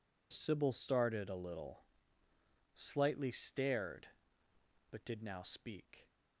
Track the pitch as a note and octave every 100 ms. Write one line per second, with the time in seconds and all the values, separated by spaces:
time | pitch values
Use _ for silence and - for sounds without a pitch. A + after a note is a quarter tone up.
0 | _ _ _ - - D3+ C#3+ B2 - B2+
1 | A#2+ A2 G2 F#2 F2+ E2 C#2+ - _ _
2 | _ _ _ _ _ _ _ - - D3
3 | C#3+ C#3+ C3+ - - - C3+ A#2+ F#2 C#2+
4 | - _ _ _ _ _ _ _ _ A2
5 | - A2 G#2+ F#2 F#2 - A#2 G2+ _ -
6 | - _ _ _